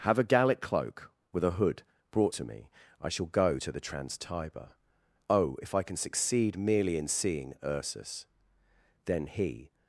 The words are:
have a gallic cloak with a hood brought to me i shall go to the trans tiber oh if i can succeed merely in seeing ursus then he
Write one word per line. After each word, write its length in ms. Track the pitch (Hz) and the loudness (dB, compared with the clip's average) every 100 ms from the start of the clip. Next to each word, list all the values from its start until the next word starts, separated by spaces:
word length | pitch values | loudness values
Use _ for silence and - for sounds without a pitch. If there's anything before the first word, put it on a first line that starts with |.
have 160 | 107 113 | 4 4
a 60 | |
gallic 380 | 113 127 131 - | 6 6 6 2
cloak 500 | - 85 60 - - _ _ | 0 0 0 -10 -20 _ _
with 120 | 90 | 0
a 140 | 90 90 | 0 4
hood 260 | 95 - _ _ _ | 2 0 _ _ _
brought 240 | 110 104 | 2 2
to 100 | - | 0
me 240 | 60 53 55 - - _ | -8 -10 -16 -20 -20 _
i 80 | 76 | -6
shall 160 | - | -4
go 340 | 85 101 92 69 | 0 4 4 2
to 140 | - | -4
the 100 | 80 | -8
trans 380 | - 73 67 - | -8 -8 -8 -10
tiber 540 | - 87 80 - - _ _ _ _ _ - | -8 -6 -8 -10 -16 _ _ _ _ _ 2
oh 260 | 104 78 65 | 2 2 -2
if 100 | - | -2
i 100 | 98 | -2
can 120 | 92 | -2
succeed 640 | 90 - - - 123 110 92 | -6 -4 -4 0 2 0 0
merely 380 | 104 107 95 82 | 2 2 2 0
in 100 | 76 | -2
seeing 480 | - 98 78 65 67 | -2 0 -2 -6 -8
ursus 640 | 69 73 - 52 50 - - _ _ _ _ _ _ _ | -4 -4 -4 -10 -12 -16 -16 _ _ _ _ _ _ _
then 220 | - 85 71 | -4 -2 -2
he 440 | - 90 57 69 _ | -2 -4 -4 -16 _